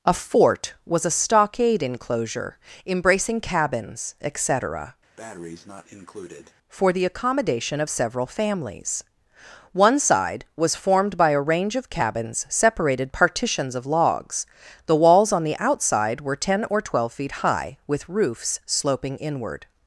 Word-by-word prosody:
A -, -, +4 dB
fort -, -, +2 dB
was 170 Hz, -1 st, -1 dB
a 175 Hz, -, 0 dB
stockade 215 Hz, -, +3 dB
enclosure 120 Hz, -3 st, -5 dB, 0.3 s
embracing 190 Hz, +5 st, +2 dB
cabins, 150 Hz, -, -3 dB
et -, -, -7 dB
cetera, -, -, -3 dB, 1.7 s
for 190 Hz, -1 st, +1 dB
the 185 Hz, 0 st, -2 dB
accommodation 180 Hz, -, -2 dB
of 150 Hz, 0 st, -2 dB
several 125 Hz, -2 st, -2 dB
families. 205 Hz, +5 st, -4 dB, 0.7 s
One 210 Hz, +9 st, +6 dB
side 290 Hz, -, +2 dB
was 165 Hz, -1 st, +1 dB
formed 190 Hz, +1 st, +1 dB
by 170 Hz, -3 st, +5 dB
a 145 Hz, -1 st, +2 dB
range 180 Hz, -, 0 dB
of 260 Hz, -, -6 dB
cabins 115 Hz, +1 st, -3 dB
separated 140 Hz, -12 st, +2 dB
partitions 175 Hz, -, +1 dB
of 125 Hz, 0 st, -6 dB
logs; 160 Hz, +3 st, 0 dB, 0.4 s
the 160 Hz, -, +3 dB
walls 175 Hz, +7 st, +7 dB
on 180 Hz, -4 st, +1 dB
the 155 Hz, -, -3 dB
outside 135 Hz, -, +1 dB
were 140 Hz, 0 st, -4 dB
ten 195 Hz, +7 st, 0 dB
or 210 Hz, +2 st, +1 dB
twelve 115 Hz, -, -2 dB
feet 140 Hz, +3 st, -8 dB
high, 135 Hz, -, -1 dB
with 145 Hz, -1 st, -4 dB
roofs 175 Hz, -, -2 dB
sloping 135 Hz, -1 st, -1 dB
inward. 145 Hz, -5 st, -8 dB
165 Hz, 135 wpm, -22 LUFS, 135-200 Hz, 1.7 s, walls